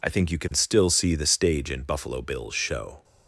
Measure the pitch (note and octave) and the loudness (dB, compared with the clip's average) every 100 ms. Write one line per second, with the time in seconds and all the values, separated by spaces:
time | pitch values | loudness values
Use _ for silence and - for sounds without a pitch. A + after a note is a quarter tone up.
0 | F#2 G2+ F2 E2+ - - - A2 F#2 - | 0 0 0 0 -2 -2 4 4 6 4
1 | F2+ E2 D2+ - F2+ D2+ C2 B1+ C2 D2+ | 2 2 0 2 2 2 -2 -6 -4 -6
2 | - B1+ A#1+ B1+ A1+ - - A#1+ - - | -4 -8 -6 -8 -6 -6 -4 -6 -8 -16
3 | _ _ | _ _